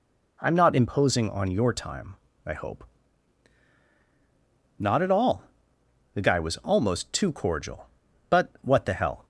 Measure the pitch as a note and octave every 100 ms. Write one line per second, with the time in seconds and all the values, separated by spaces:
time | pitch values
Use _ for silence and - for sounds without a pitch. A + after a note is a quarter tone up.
0 | _ _ _ _ C3 E3+ E3+ C#3 A#2 C#3+
1 | C#3+ B2 G#2+ G2 G2 F#2 A#2+ G#2+ - C#2
2 | C#2+ F#2+ _ _ - D#2 - - - _
3 | _ _ _ _ _ _ _ _ _ _
4 | _ _ _ _ _ _ _ _ G2+ B2
5 | F#3 F#3+ A#3+ A2+ - _ _ _ _ _
6 | _ - G#2 F2+ D#2+ - D#2+ C#3 G#2+ F2
7 | - - G3+ - G2 D#2 - - - _
8 | _ _ _ F3 - _ A#2+ C3 - F2+
9 | E2 A1+